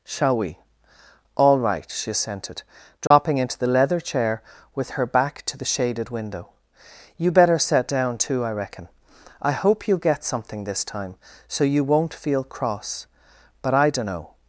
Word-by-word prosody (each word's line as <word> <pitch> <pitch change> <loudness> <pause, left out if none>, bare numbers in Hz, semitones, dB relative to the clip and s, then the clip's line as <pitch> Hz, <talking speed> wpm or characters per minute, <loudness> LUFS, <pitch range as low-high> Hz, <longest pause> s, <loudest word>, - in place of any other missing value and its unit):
Shall 135 -3 +1
we," 100 -9 -4 0.8
"All 140 -1 +7
right," 105 -9 -2
she - - -4
assented, 100 -2 -4 0.4
dropping 145 0 +5
into 130 -1 -2
the 125 0 0
leather 135 +7 +4
chair, 115 -8 -2 0.3
with 135 -2 -5
her 130 - -1
back 130 +3 0
to 135 - -3
the 135 - -9
shaded 120 -3 -1
window. 110 -7 -8 0.7
"You 175 +2 +1
better 175 -2 +7
set 125 - +3
down, 130 -3 -1
too, 125 +2 0
I 115 - -3
reckon. 100 -4 -8 0.5
I 145 - +1
hope 200 - +1
you'll 180 -5 +2
get 150 -1 0
something 110 -4 -5
this 100 -1 -2
time 95 -3 -9 0.3
so - - -1
you 145 +1 +3
won't 150 +3 +2
feel 140 -3 -2
cross, 105 -5 -6 0.5
but 130 - -1
I 145 +2 +6
dunno. 100 - -5
130 Hz, 165 wpm, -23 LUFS, 110-145 Hz, 0.8 s, All